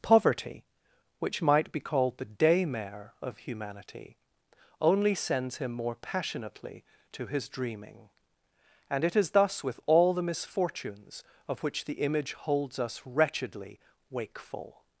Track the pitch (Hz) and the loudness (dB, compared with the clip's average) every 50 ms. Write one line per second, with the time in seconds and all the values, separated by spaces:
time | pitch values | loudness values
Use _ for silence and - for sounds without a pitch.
0 | - - 226 226 - 156 123 - - - - - _ _ _ _ _ _ _ _ | 8 8 6 8 8 4 2 2 -6 -10 -12 -14 _ _ _ _ _ _ _ _
1 | _ _ _ _ - - - - 170 147 143 151 - - - 151 _ - 156 139 | _ _ _ _ -4 -4 -4 0 2 4 4 4 2 0 -8 -8 _ -2 0 0
2 | 127 127 123 - 123 107 107 _ 151 156 170 185 185 156 127 113 104 98 101 104 | 0 0 -2 -6 -12 -12 0 _ 4 4 4 4 2 -2 -4 -6 -6 -8 -10 -14
3 | 104 110 _ _ - 131 117 - - - 117 110 107 104 101 101 - - - - | -16 -16 _ _ -10 -10 -10 -10 -10 -10 -8 -8 -8 -10 -10 -14 -16 -16 -16 -16
4 | - - - _ _ _ _ _ _ _ _ _ _ _ _ _ 156 160 190 202 | -16 -16 -20 _ _ _ _ _ _ _ _ _ _ _ _ _ 4 4 4 4
5 | 202 208 202 - - - 143 131 127 127 - - 139 123 120 120 117 120 117 _ | 4 2 2 0 -2 0 0 0 0 -4 -6 -6 -6 -6 -4 -4 -4 -4 -6 _
6 | - - - 190 - - - 131 110 107 _ - - 104 95 104 _ _ _ _ | -10 -6 -6 -4 -4 -4 -6 -6 -8 -8 _ -12 -12 -12 -12 -14 _ _ _ _
7 | _ _ - - 123 107 135 143 120 - - 135 127 120 113 104 104 107 107 107 | _ _ -10 -10 -8 -4 -4 -6 -6 -6 -6 -6 -6 -6 -6 -10 -12 -16 -18 -20
8 | 107 104 _ _ _ _ _ _ _ _ _ _ _ _ _ _ _ _ - 135 | -20 -20 _ _ _ _ _ _ _ _ _ _ _ _ _ _ _ _ -2 0
9 | 151 170 - 220 190 - - 202 202 196 - - - 131 117 - _ - 160 165 | 0 2 4 2 2 6 6 4 4 4 0 -6 -6 -6 -6 -4 _ 6 8 8
10 | 175 180 180 180 175 170 165 - - - - - 185 160 - - - 113 101 101 | 8 6 4 2 -2 -2 -4 -6 -8 -6 0 0 0 0 -2 -6 -8 -8 -10 -10
11 | 101 98 - - - _ _ _ _ - 131 - - 143 - - - - 147 - | -16 -16 -18 -18 -18 _ _ _ _ -8 -6 -2 -2 -4 -4 -4 -6 -6 -4 -2
12 | 151 143 151 151 143 - - - - 156 143 143 143 131 - - 123 113 - - | -2 0 0 -2 -2 -4 -12 -8 -2 0 0 0 0 -4 -4 -4 -4 -4 -6 -12
13 | - 131 123 143 156 - - - 131 107 - 104 95 98 104 _ _ _ _ _ | -14 -4 2 2 2 2 2 -6 -6 -6 -6 -10 -10 -12 -14 _ _ _ _ _
14 | _ _ 131 127 110 - _ - - - - 110 - - - - _ _ _ _ | _ _ -6 -6 -6 -6 _ -16 -12 -8 -8 -8 -8 -10 -14 -20 _ _ _ _